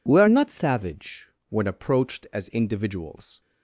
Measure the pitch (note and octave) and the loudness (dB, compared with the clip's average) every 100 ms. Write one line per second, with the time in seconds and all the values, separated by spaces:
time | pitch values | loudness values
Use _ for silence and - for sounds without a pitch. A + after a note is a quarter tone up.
0 | - D#3 G#3 B3 D4 - D#3 B2 F#2 D2+ | 4 6 6 4 2 -2 -2 -2 -4 -10
1 | - - - _ _ G#2+ G2+ - - C3 | -16 -18 -20 _ _ -2 -2 -4 0 0
2 | C3 - - G#2 F#2+ A#2 A2 G#2 G#2 F#2+ | 0 -6 -10 -10 -4 -2 -2 -2 -4 -6
3 | D#2 - - - _ _ | -10 -14 -20 -20 _ _